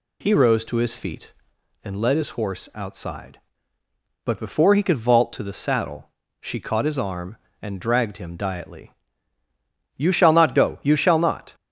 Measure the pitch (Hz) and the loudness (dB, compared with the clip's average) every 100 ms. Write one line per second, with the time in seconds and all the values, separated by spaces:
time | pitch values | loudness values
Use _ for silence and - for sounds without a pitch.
0 | _ _ 202 196 123 113 - 117 117 - | _ _ 0 4 6 4 0 -2 -2 -4
1 | 90 80 - _ _ _ _ _ 101 98 | -8 -8 -14 _ _ _ _ _ -8 -2
2 | 113 156 - - 104 92 - 107 98 - | 0 0 -2 -4 -4 -4 -12 -10 -10 -8
3 | 98 80 76 - _ _ _ _ _ _ | -10 -10 -16 -20 _ _ _ _ _ _
4 | _ _ - 110 110 - 175 202 - 117 | _ _ -6 -6 -4 2 4 4 2 0
5 | 117 120 120 - 101 - - 127 78 73 | 4 4 2 -4 -8 -6 -4 -2 -4 -10
6 | - _ _ _ - 117 - 110 139 143 | -16 _ _ _ -10 -8 -4 -2 -2 -4
7 | 101 90 90 - _ _ 104 98 113 123 | -4 -6 -8 -12 _ _ -10 -6 0 0
8 | 110 - 85 85 98 90 82 82 - _ | 0 -6 -10 -6 -4 -4 -10 -16 -18 _
9 | _ _ _ _ _ _ _ _ _ - | _ _ _ _ _ _ _ _ _ -4
10 | 156 175 170 160 156 135 101 - 139 151 | -2 4 6 6 4 4 2 0 0 2
11 | - 160 165 - - _ _ | 4 2 2 -2 -12 _ _